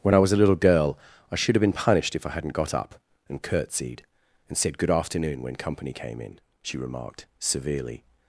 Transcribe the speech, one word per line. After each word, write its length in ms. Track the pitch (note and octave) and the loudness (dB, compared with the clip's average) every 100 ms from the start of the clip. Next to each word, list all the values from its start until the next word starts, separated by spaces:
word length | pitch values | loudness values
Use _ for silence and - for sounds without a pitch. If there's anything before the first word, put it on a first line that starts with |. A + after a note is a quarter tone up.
"When 140 | G2 | 6
I 40 | G2 | 6
was 140 | F#2+ | 6
a 40 | G2+ | 6
little 200 | G#2 F2 | 6 6
girl 420 | F#2+ E2+ D2 - - - _ | 6 6 2 -4 -16 -20 _
I 40 | - | -4
should 200 | - A2+ | 0 2
have 60 | |
been 100 | G2+ | 2
punished 440 | - - F#2 - D#2+ | 2 2 2 2 -6
if 100 | C#2+ | -6
I 40 | |
hadn't 240 | E2+ D2+ | -6 -6
got 200 | D2+ D#2 | -4 -2
up 260 | C2+ - - _ _ _ | -4 -8 -16 _ _ _
and 140 | C#2 | -10
curtsied 640 | - F2 - - B1+ A#1+ _ _ _ _ _ | -2 -2 -2 -6 -8 -10 _ _ _ _ _
and 100 | D2 | -4
said 200 | F2 C#2+ | -4 -2
good 120 | E2+ | 0
afternoon 520 | E2 D#2+ F2 D#2+ C2+ | 2 0 -4 -4 -4
when 140 | B1 B1+ | -8 -8
company 380 | - C#2+ C#2 | -8 -8 -10
came 260 | B1+ A#1 A1+ | -10 -12 -10
in," 200 | A1 - _ _ | -12 -16 _ _
she 160 | - C2 | -12 -8
remarked, 480 | B1+ B1 A#1 - - _ | -8 -8 -10 -14 -20 _
severely. 680 | - C#2 C2+ C#2+ A#1+ A#1+ _ _ | -4 -2 -2 -4 -4 -12 _ _